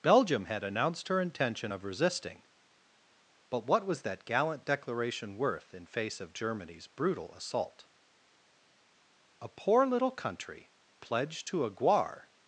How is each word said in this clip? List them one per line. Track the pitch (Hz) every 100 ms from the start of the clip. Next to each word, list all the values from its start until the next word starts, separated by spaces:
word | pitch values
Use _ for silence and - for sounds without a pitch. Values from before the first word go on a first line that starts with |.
Belgium | 143 226 208 123
had | 92 107
announced | 98 104 147 170 -
her | 185
intention | 180 - 127 113 113
of | 98
resisting; | 98 95 175 - 90 - _ _ _ _ _ _ _ _ _ _ _
but | 123
what | 113 208
was | 196 151
that | 110 95
gallant | - 120 156 147
declaration | - 139 - 120 120 - 107 98
worth | 135 82 -
in | 92 85
face | - 110 -
of | 90
Germany's | - 113 113 82 85 -
brutal | - 170 143 80
assault? | 85 - 120 - - - _ _ _ _ _ _ _ _ _ _ _ _ _ _ _
A | 117
poor | - - 233 269
little | 247 262
country | 254 120 90 - - - _ _ _
pledged | - 117 147 156 -
to | 180
a | 117
guar | 95 147 196 90 - - _